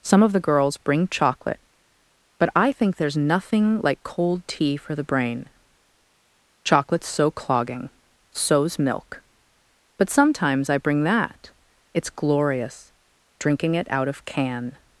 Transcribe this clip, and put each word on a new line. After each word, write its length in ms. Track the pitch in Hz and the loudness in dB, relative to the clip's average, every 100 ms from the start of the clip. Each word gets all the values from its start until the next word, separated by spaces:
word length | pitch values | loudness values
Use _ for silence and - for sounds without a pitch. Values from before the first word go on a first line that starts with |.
Some 220 | - 196 | 6 6
of 100 | 214 | 6
the 60 | 196 | 2
girls 380 | 165 147 139 - | 2 2 2 -2
bring 300 | - 147 180 | -2 0 0
chocolate, 520 | - 143 120 - - _ _ _ _ _ _ _ _ | 0 0 0 -6 -8 _ _ _ _ _ _ _ _
but 100 | - | 0
I 160 | - 247 | 2 2
think 260 | 277 202 - | 0 -2 0
there's 200 | 151 147 | -2 0
nothing 640 | 147 180 - 214 214 220 | 2 0 0 0 2 0
like 220 | 143 135 | 0 -2
cold 440 | - - 175 180 - | -6 -2 -2 -2 -6
tea 280 | - 147 143 | -2 -2 -2
for 180 | - | -6
the 80 | 151 | -8
brain. 440 | 139 135 120 120 - _ _ _ _ _ _ _ _ _ _ _ | -2 -2 -2 -6 -12 _ _ _ _ _ _ _ _ _ _ _
Chocolate's 440 | - 147 - 170 - | 2 2 2 -4 -4
so 240 | - 151 | -2 -2
clogging; 580 | - - 127 123 123 135 _ _ _ _ | -2 -2 -2 -2 -8 -12 _ _ _ _
so's 480 | - - 147 156 - | -6 2 2 2 -2
milk; 440 | 135 - - - _ _ _ _ _ _ _ - | -2 -2 -10 -20 _ _ _ _ _ _ _ -2
but 120 | 190 | 0
sometimes 600 | - 294 285 147 135 139 | 4 2 2 0 0 0
I 80 | 143 | 0
bring 260 | 151 147 | 0 0
that; 480 | 151 226 - - - _ _ _ _ | 0 0 -2 -8 -20 _ _ _ _
it's 160 | 170 - | -6 -6
glorious, 840 | - 151 143 147 131 113 - - _ _ _ _ _ | -6 0 0 0 -2 -8 -12 -20 _ _ _ _ _
drinking 360 | 151 147 165 | -2 0 0
it 120 | 165 - | -2 -2
out 180 | 135 131 | -2 -4
of 180 | 139 | -6
can." 520 | - - 131 123 120 - _ _ | -8 -4 -4 -4 -8 -12 _ _